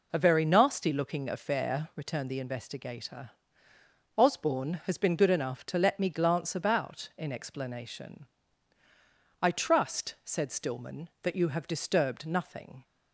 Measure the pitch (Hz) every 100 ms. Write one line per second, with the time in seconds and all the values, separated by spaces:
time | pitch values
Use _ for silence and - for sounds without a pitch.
0 | _ 165 175 160 156 185 277 - 165 139
1 | 139 147 135 117 - 139 123 135 156 -
2 | - 156 131 131 127 127 - 135 127 120
3 | - 127 110 _ _ _ _ - _ _
4 | _ - 262 - 151 131 135 170 - 175
5 | 185 170 196 180 131 131 - 175 190 -
6 | 190 165 165 175 - 185 202 220 - -
7 | - - 156 127 - 143 127 120 117 -
8 | 127 - - _ _ _ _ _ _ _
9 | _ _ _ _ 175 175 - 330 - -
10 | - - - - 143 - 135 120 123 135
11 | 165 _ 180 185 170 147 - 156 - 180
12 | 135 120 156 175 - - - 131 _ _
13 | _